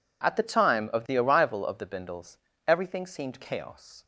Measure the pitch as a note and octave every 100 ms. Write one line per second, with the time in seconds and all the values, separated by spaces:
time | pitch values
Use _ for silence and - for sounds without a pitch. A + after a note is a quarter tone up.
0 | _ _ D3 - A3 A3+ F#3+ A2+ A2 A2+
1 | A#2 C3 B2 D#3 C#3+ G#2 - G2+ F#2+ F#2+
2 | F2+ F2 F2+ - _ _ - E3+ F#3 F#3
3 | F3+ - C3+ B2 - A#2 B1+ - - -